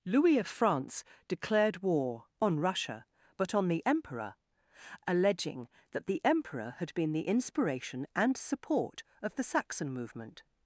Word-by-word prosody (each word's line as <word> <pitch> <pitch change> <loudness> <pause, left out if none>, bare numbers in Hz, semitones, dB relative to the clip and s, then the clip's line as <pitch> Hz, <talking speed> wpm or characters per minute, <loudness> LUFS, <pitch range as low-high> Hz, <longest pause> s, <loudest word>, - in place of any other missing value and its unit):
Louis 285 - +6
of 210 - -3
France 180 - +1 0.2
declared 210 +1 +2
war, 135 -10 0 0.2
on 205 -8 +4
Russia, 180 - -1 0.3
but 190 +1 -1
on 200 -3 +3
the 165 -1 0
Emperor, 295 +5 0 0.7
alleging 175 -9 +2 0.2
that - - -6
the 195 - 0
Emperor 135 - +1
had 170 -4 -5
been 160 -3 0
the 160 +1 -2
inspiration 150 - 0
and 225 +8 +4
support 295 +11 -1 0.2
of 210 - -5
the 265 - -1
Saxon 160 - 0
movement. 115 -2 -10
185 Hz, 140 wpm, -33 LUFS, 145-220 Hz, 0.7 s, Louis